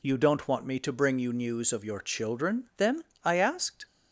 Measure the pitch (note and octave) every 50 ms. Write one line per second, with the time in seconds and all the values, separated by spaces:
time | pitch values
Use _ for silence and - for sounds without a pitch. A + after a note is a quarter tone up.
0 | - C#3 C3+ B2+ C#3+ D3 D3 C#3 - - C3 - - C3+ C3 C3 - D3 B2+ A#2
1 | C#3+ C#3 C3 B2+ B2 B2 A#2+ A#2+ A#2+ A#2 A#2 A#2 A#2 - B2 G#2+ G2+ G#2+ G2+ F#2+
2 | - - - - A2 G#2+ A#2+ A#2+ D3 F#3 G#3+ B3 C4 _ _ - G3 A3 C4+ E4
3 | - _ _ _ - E3 F3 F3 F#3+ A#3+ E4 F4+ - - - _ - _ _ _
4 | _ _